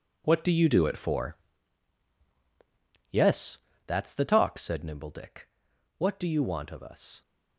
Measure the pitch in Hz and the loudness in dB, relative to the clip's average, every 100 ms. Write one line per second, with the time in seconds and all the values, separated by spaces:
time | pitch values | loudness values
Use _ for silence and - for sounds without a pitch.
0 | _ _ - 165 - 165 165 110 78 - | _ _ 0 2 4 4 4 4 2 -2
1 | - 69 62 - _ _ _ _ _ _ | -4 -2 -4 -10 _ _ _ _ _ _
2 | _ _ _ _ _ _ _ _ _ _ | _ _ _ _ _ _ _ _ _ _
3 | _ 101 185 - - - _ _ - 90 | _ 4 4 2 -4 -10 _ _ -4 -4
4 | - - 139 214 87 - - 80 78 76 | -2 -4 2 4 4 -2 -4 -4 -4 -8
5 | 76 - - - - _ _ _ _ _ | -10 -12 -16 -18 -20 _ _ _ _ _
6 | 190 - 175 156 113 80 78 - - - | -2 -2 -2 0 0 -4 -6 -12 -14 -12
7 | - - _ _ _ | -12 -12 _ _ _